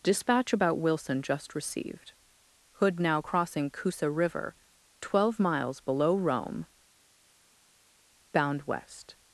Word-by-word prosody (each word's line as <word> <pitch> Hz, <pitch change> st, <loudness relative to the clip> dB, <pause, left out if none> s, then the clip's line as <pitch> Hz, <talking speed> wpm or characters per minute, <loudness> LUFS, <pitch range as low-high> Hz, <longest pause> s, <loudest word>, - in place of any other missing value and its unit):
"Dispatch 245 Hz, +7 st, +3 dB
about 180 Hz, -7 st, +4 dB
Wilson 155 Hz, -5 st, 0 dB
just 140 Hz, +1 st, -4 dB
received. 150 Hz, -1 st, -7 dB, 0.6 s
Hood 195 Hz, -4 st, +2 dB
now 160 Hz, -3 st, +3 dB
crossing 155 Hz, -3 st, -1 dB
Coosa 160 Hz, 0 st, -2 dB
River, 165 Hz, +3 st, -1 dB, 0.5 s
twelve 215 Hz, +3 st, +2 dB
miles 140 Hz, -8 st, 0 dB
below 145 Hz, +6 st, +2 dB
Rome, 185 Hz, -5 st, -2 dB, 1.7 s
bound 145 Hz, 0 st, +2 dB
west. -, -, -8 dB
165 Hz, 105 wpm, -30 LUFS, 145-190 Hz, 1.7 s, about